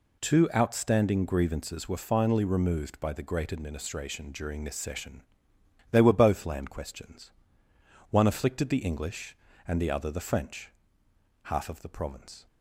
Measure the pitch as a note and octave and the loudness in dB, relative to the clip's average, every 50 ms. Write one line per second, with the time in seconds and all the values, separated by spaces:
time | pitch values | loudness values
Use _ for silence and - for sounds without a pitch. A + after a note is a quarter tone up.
0 | _ _ _ _ - - D3 D#3+ E3+ - - A2 A#2 - - - - - A2+ A2 | _ _ _ _ -2 2 4 4 4 4 4 2 2 2 0 -8 0 2 4 4
1 | G#2 G2 G2+ G2 F#2 E2+ F#2 F2+ F2 E2 D#2+ D2 - - E2 D#2+ - - F#2 E2+ | 4 4 2 0 0 2 2 2 2 2 0 -4 -6 -8 -10 -10 -6 -8 -8 -8
2 | - - A2+ A2+ A2+ A2+ A2+ A2 G#2 F#2 F#2+ F#2 F2+ F2+ E2+ D#2+ D2 C#2 - _ | -2 0 0 2 2 2 2 2 2 2 2 2 2 2 0 0 -4 -8 -10 _
3 | - D#2 D2+ - D2+ - F2 E2 D#2 - - D#2 D#2 D2 D2 C#2+ - - - D#2+ | -6 -6 -6 -8 -8 -4 -4 -4 -4 -4 -6 -8 -8 -10 -10 -10 -10 -8 -8 -8
4 | C#2 C#2 - - D2+ C#2+ C#2+ - D#2 D2+ D2 D2+ D2+ D2 - - - D2 C#2+ - | -8 -8 -10 -10 -12 -14 -10 -10 -8 -8 -6 -6 -8 -8 -8 -8 -10 -8 -10 -10
5 | - C#2 C#2 - _ _ _ _ _ _ _ _ _ _ _ _ _ _ - A#2 | -12 -14 -18 -20 _ _ _ _ _ _ _ _ _ _ _ _ _ _ 6 8
6 | A2+ A#2 G#2+ G#2+ A#2 G#2+ F#2+ - - E2+ D2+ C#2 C#2 - - - C#2+ - - - | 8 8 8 8 6 6 6 2 -4 -6 -6 -6 -8 -10 -10 -12 -12 -12 -14 -16
7 | - - D#2+ - - - _ _ _ _ _ _ _ _ _ _ _ _ _ - | -18 -18 -20 -20 -20 -20 _ _ _ _ _ _ _ _ _ _ _ _ _ -20
8 | - _ - G#2 G#2+ G#2+ - - - B2+ B2+ - C#3+ B2+ C#3 B2+ - F#2 D#2+ - | -10 _ 4 4 4 4 2 2 -2 -2 0 -2 -2 -2 -2 -2 0 -2 -4 -2
9 | D2+ E2+ - - - - - _ _ _ _ _ _ - F2 E2+ E2+ D#2 C#2 C#2+ | -6 -8 -8 -10 -14 -16 -18 _ _ _ _ _ _ -4 -2 0 0 0 -2 -2
10 | - D#2 D2 E2+ - - - F2+ C#2 - - - - - _ _ _ _ _ _ | -4 -4 -6 -6 -4 -2 -2 -2 -2 -4 -12 -16 -16 -18 _ _ _ _ _ _
11 | _ _ _ _ _ _ _ _ _ - E2+ D2 - - E2 - - E2+ - - | _ _ _ _ _ _ _ _ _ -4 -4 -4 -4 -6 -12 -12 -14 -16 -8 -8
12 | F2+ D2 C2+ - - - - - _ _ _ _ | -8 -8 -8 -12 -18 -20 -20 -20 _ _ _ _